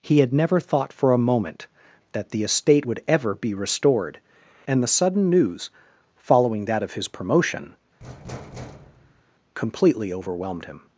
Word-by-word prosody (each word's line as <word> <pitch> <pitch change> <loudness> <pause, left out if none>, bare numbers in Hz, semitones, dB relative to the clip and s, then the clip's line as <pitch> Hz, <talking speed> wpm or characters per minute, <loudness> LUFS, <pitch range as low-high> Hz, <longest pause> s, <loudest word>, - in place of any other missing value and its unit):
He 150 -1 +3
had 135 -2 +3
never 165 +5 +2
thought 145 -4 -2
for 135 -2 +2
a - - +4
moment 120 -3 -1 0.4
that - - -7
the 110 - -4
estate 145 +5 +3
would 115 -2 -6
ever 130 -10 +1
be 110 0 -5
restored, 100 +7 0 0.5
and 135 -2 +1
the 120 - -2
sudden 185 - +3
news, 175 - +1 0.5
following 115 -4 +2
that 110 -1 -2
of 100 - -8
his - - -5
promotion, - - -2 1.8
completely 105 -4 0
overwhelmed 90 -1 -8
him. - - -17
120 Hz, 140 wpm, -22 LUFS, 105-145 Hz, 1.8 s, a